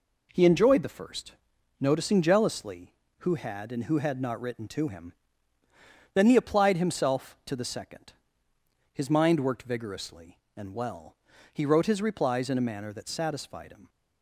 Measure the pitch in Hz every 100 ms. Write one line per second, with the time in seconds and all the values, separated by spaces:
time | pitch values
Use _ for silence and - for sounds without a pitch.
0 | _ _ _ - 175 160 233 262 143 -
1 | 87 - - _ _ _ _ _ 139 156
2 | - 202 160 202 208 - 104 90 90 _
3 | _ _ 180 160 120 101 110 120 110 156
4 | 147 131 127 113 123 120 107 - 151 92
5 | 85 _ _ _ _ _ _ _ - _
6 | _ 196 214 247 - - 202 175 180 -
7 | 143 131 - _ - 127 120 117 - -
8 | - _ _ _ _ _ _ _ _ -
9 | 131 151 165 165 131 120 120 120 113 92
10 | - 82 85 _ _ - 98 104 120 90
11 | 78 _ _ - - - 143 156 170 202
12 | 214 - 139 123 131 127 120 104 104 104
13 | - - 160 143 - 85 78 - 101 _
14 | _ _